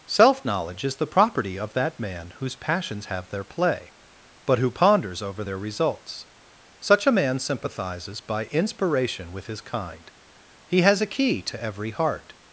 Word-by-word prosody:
Self 260 +5 +7
knowledge 90 -3 -3
is 135 0 -2
the 155 - -1
property 190 - +3
of 105 +1 -7
that 130 +5 -1
man 90 -5 -8
whose 130 -1 -5
passions 150 - -3
have 90 -2 -7
their 100 -1 -6
play, 100 - -1 0.5
but 130 -2 +4
who 125 -1 +2
ponders 175 - +4
over 100 +1 -6
their 95 -2 -6
results. 105 +1 -3 0.5
Such 205 0 +5
a 275 - +7
man 135 - +2
sympathizes 100 -7 -5
by 110 +1 -4
inspiration 150 - -1
with 95 +4 -11
his 110 -2 -8
kind. 85 -8 -8 0.5
He 180 0 +3
has 200 +3 +6
a 215 - +2
key 270 +5 +1
to - - -6
every 110 -1 -5
heart. 155 +6 -2
115 Hz, 170 wpm, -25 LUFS, 100-165 Hz, 0.5 s, Self